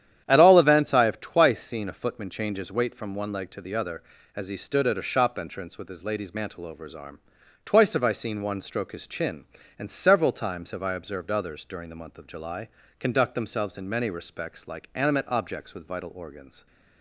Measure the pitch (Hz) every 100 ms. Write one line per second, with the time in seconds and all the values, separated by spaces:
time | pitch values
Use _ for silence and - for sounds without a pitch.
0 | _ _ - 139 175 180 143 151 147 131
1 | 113 - - 170 156 110 - 117 101 -
2 | 123 - 98 - 107 98 90 98 120 -
3 | 104 101 104 101 95 - 92 107 90 82
4 | _ - _ - 95 98 - 139 127 98
5 | - 135 123 - 82 - 85 - 95 87
6 | 95 104 98 101 104 - 85 76 78 76
7 | 71 71 _ _ _ _ - 214 208 143
8 | 117 101 117 104 101 98 - 107 95 87
9 | - - 156 78 - - - - 107 -
10 | 185 190 156 - 104 87 87 95 95 92
11 | 85 98 87 104 87 76 - 90 82 82
12 | 80 - 73 82 82 90 117 _ _ _
13 | 127 123 120 - 110 117 104 - 95 113
14 | 117 85 - - 82 - - 82 - -
15 | 143 143 - 120 92 85 - 90 78 90
16 | 87 90 80 71 67 - _ _ _ _